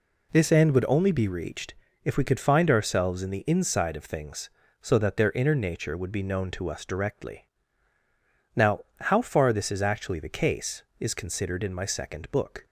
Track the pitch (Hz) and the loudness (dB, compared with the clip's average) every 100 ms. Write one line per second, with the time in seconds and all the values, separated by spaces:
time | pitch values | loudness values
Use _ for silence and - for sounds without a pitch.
0 | _ _ _ 160 160 156 160 131 - 143 | _ _ _ 2 6 6 6 4 4 4
1 | 196 147 104 90 80 - - - _ _ | 4 2 0 -2 -8 -10 -14 -18 _ _
2 | - - 135 127 - 143 175 110 - 101 | -2 0 0 2 4 4 6 2 2 0
3 | 92 90 95 98 - 175 180 104 85 76 | 0 -2 -6 -4 0 0 2 0 -2 -4
4 | - 78 76 - - _ _ _ - 113 | -8 -10 -10 -14 -16 _ _ _ 0 2
5 | 101 - 107 - 135 151 92 82 - 82 | 2 2 0 2 0 0 -2 -6 -6 -6
6 | 92 104 95 95 92 - 87 73 - 95 | -4 -4 -4 -4 -4 -6 -6 -8 -8 -4
7 | 101 _ 60 52 _ _ _ _ _ _ | -4 _ -14 -14 _ _ _ _ _ _
8 | _ _ _ _ _ - 107 101 - _ | _ _ _ _ _ 2 2 2 -8 _
9 | - 208 - 160 131 107 - 98 101 107 | 0 0 2 2 4 2 -2 -2 -2 -2
10 | - 85 - - 156 - - - _ _ | -4 -6 -6 -2 -2 -2 -8 -12 _ _
11 | 120 - 87 - 92 90 101 90 95 - | -6 -6 -8 -6 -4 -4 -4 -6 -6 -6
12 | - 78 - 135 - - _ | -8 -12 -4 -4 -4 -12 _